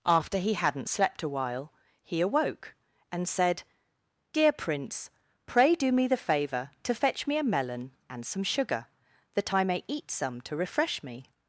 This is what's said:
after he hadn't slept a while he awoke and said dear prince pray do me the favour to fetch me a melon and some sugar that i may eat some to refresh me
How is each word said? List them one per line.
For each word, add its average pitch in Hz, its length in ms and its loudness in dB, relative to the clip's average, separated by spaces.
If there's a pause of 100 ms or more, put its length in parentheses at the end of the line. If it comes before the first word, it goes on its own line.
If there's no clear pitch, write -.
after 165 340 4
he 202 140 0
hadn't 170 360 0
slept - 360 0
a 156 60 -2
while 135 440 -4 (280)
he 165 200 -4
awoke 202 540 -2 (360)
and 180 160 -2
said 180 360 2 (720)
dear 311 200 6
prince - 560 -6 (380)
pray 285 280 6
do 269 160 2
me 254 160 4
the 240 100 2
favour 139 540 -2 (120)
to 240 120 0
fetch - 340 0
me 285 100 0
a 311 60 0
melon 131 500 -2 (160)
and 123 180 -6
some 190 160 -4
sugar 131 440 -2 (480)
that 196 200 -2
i 190 100 4
may 185 240 0
eat - 240 -8
some 123 320 -4
to 147 140 -6
refresh - 460 -2
me 127 240 -12 (220)